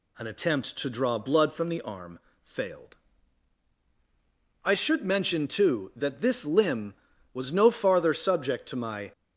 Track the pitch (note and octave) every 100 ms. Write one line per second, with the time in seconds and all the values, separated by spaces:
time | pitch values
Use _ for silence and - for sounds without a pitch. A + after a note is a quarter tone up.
0 | _ - A2+ G#2 E3+ D3 - - C#3 A#2
1 | B2+ A#2 G#2 D#3 D3+ - E3+ E3 A2 F#2+
2 | F2 E2+ _ _ - - G2+ C#2+ B1 -
3 | _ _ _ _ _ _ _ _ _ _
4 | _ _ _ _ _ _ F3+ G3 - D#4
5 | G3 G3 - E3 C#3+ - G3 A#2 F#2+ A#2
6 | C#3 C3 A3+ - D3 F3 G3 A#2+ G#2 -
7 | _ _ _ B2+ C3 F3+ A3 A3 G3 F#3
8 | E3 D3 G3 F3 C3 A#2+ - C3 A2+ G#2
9 | G2+ _ _